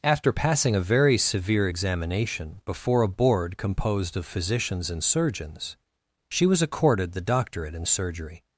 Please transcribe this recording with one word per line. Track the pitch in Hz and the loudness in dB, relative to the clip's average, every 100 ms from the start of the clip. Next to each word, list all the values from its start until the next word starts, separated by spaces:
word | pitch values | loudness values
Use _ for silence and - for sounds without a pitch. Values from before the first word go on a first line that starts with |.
After | 147 151 135 | 0 2 2
passing | - 151 156 131 | 2 0 2 2
a | 104 | 2
very | 90 120 143 120 | 4 4 6 4
severe | - 101 92 107 98 | 2 -2 2 2 2
examination | 87 95 87 82 92 113 - 80 90 | 0 -2 0 0 -2 -2 -4 -10 -10
before | - 95 - 123 | -10 -6 0 2
a | 110 | 2
board | 95 127 101 85 92 | 4 4 4 0 -4
composed | 101 95 110 101 92 | -2 0 0 0 -2
of | 95 | -6
physicians | 82 - 85 120 - 92 82 | -6 -6 -2 -2 -2 -4 -4
and | 85 | -4
surgeons, | - 160 165 101 78 80 - - _ _ _ _ _ | -2 0 0 -4 -10 -10 -14 -14 _ _ _ _ _
she | - 185 | 0 2
was | 185 | 4
accorded | 160 - 156 104 90 | 0 2 4 4 0
the | 92 | -4
doctorate | 87 127 - - 78 | -2 0 -2 -6 -8
in | 82 | -6
surgery. | 82 - 90 82 78 82 _ | -2 -2 -2 -6 -10 -14 _